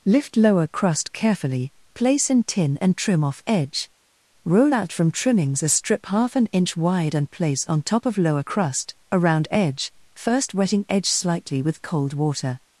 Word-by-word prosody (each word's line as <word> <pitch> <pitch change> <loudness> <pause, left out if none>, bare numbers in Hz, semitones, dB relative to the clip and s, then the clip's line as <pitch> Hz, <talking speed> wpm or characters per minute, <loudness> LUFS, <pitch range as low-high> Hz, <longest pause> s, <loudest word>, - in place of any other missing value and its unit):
Lift 260 +9 +2
lower 210 -7 +5
crust 160 0 -1
carefully, 145 -12 -2 0.2
place 270 +3 +2
in 250 -2 +5
tin 175 -10 -1
and 185 -2 +2
trim 175 -8 +1
off 140 -1 -4
edge. 170 - -1 0.6
Roll 250 - +4
out 210 -9 -1
from 165 -2 +1
trimmings 160 - +1
a 155 - -1
strip 215 +8 +2
half 230 +6 0
an 235 -4 +4
inch 180 -1 0
wide 170 -2 0
and 145 -2 -1
place 155 -5 -2
on 155 -2 0
top 225 - -1
of 230 -4 -1
lower 155 -6 +1
crust, 160 -4 -3 0.2
around 165 -4 +2
edge, 165 -10 0 0.2
first 245 +1 -1
wetting 195 +1 0
edge 195 -2 +1
slightly 170 -7 0
with 160 +1 -3
cold 145 -3 -3
water. 140 -3 -3
175 Hz, 175 wpm, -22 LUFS, 150-215 Hz, 0.6 s, lower